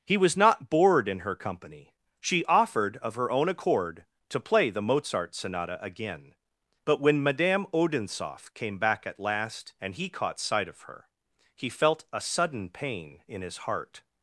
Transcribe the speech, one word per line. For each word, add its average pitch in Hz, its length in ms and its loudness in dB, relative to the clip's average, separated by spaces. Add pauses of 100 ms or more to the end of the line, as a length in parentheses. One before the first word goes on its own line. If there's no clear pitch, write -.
He 202 120 2
was 185 180 4
not 202 340 6
bored 160 380 6
in 95 120 -2
her 98 160 -4
company. 80 580 -10 (260)
She 170 260 -2
offered 196 520 2
of 110 180 -6
her 120 160 -2
own 143 180 2
accord 98 560 -2 (240)
to - 100 -4
play 202 300 2
the 101 120 -4
Mozart 107 540 -2
sonata 90 460 -6
again; 90 540 -10 (500)
but 151 140 2
when 147 240 4
Madame 175 500 2
Odintsov 120 800 -2
came 104 240 -6
back 107 280 0
at 92 140 -10
last 104 600 -4
and 98 160 -8
he 95 160 -8
caught - 300 -6
sight 104 280 -2
of - 140 -18
her, - 260 -18 (480)
he 127 140 -6
felt 156 440 0
a 120 80 -4
sudden 135 480 -2
pain 87 580 -10
in 98 140 -10
his 87 160 -10
heart - 440 -8 (220)